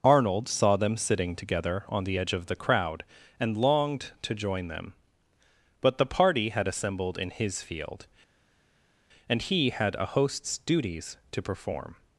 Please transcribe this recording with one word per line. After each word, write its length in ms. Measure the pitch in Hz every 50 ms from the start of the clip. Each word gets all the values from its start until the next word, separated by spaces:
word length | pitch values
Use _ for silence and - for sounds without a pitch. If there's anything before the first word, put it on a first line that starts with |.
| -
Arnold 460 | 131 147 143 123 101 92 104 - -
saw 260 | - - 117 101 101
them 200 | 95 107 104 110
sitting 380 | 110 - - 110 92 90 87 87
together 500 | - - - 95 85 85 87 87 98 -
on 160 | - 110 104 95
the 140 | 98 95
edge 160 | 90 92 -
of 140 | 101 90 90
the 80 | - 92
crowd, 480 | - - - 127 104 90 80 80 - - _ - - - - _ _
and 180 | 123 113 107
longed 560 | 104 120 139 151 147 147 147 143 127 - - - _
to 120 | - - 120
join 340 | 104 104 101 95 92 90 82
them. 260 | 80 82 87 98 - _ _ _ _ _ _ _ _ _ _ _ _ _ _ _ _ _
But 180 | - 131 127 -
the 80 | 135
party 440 | 127 - - 180 190 170 120 107 110
had 180 | - 113 98 95
assembled 500 | - - - 101 98 95 92 92 87 -
in 120 | 92 92
his 320 | - - 117 101 90 -
field, 440 | - - 85 80 73 - - - - _ _ _ _ _ _ _ _ _ _ _ _ _ _ _ _ _ _ _ _ _ - - _ -
and 120 | 120 117
he 300 | - - 190 180 143 120
had 240 | - - 110 101 -
a 120 | - 95
host's 520 | - - 143 139 139 - - - - - -
duties 580 | _ - 165 170 127 95 82 80 - - - _ _ _
to 80 | - -
perform. 560 | 92 - 95 - - 101 - 71 - - - _ _ _ _